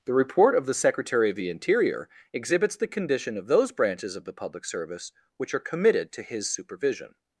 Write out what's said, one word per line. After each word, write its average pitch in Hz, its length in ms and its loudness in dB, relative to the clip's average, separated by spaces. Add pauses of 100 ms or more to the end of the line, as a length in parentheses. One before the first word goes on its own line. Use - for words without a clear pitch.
The 127 80 -2
report 135 420 6
of 143 100 2
the 131 80 -2
Secretary 120 560 2
of 95 60 -2
the 90 160 -4
Interior 90 580 0 (240)
exhibits 165 420 0
the 220 120 -2
condition 139 500 -4
of 95 80 -8
those 208 260 4
branches 95 440 -2
of 95 100 -12
the 92 80 -10
public 87 320 -10
service 87 460 -8 (260)
which - 160 -6
are 139 60 -2
committed 160 540 0
to 110 100 -12
his 107 260 -6
supervision. 95 640 -4 (280)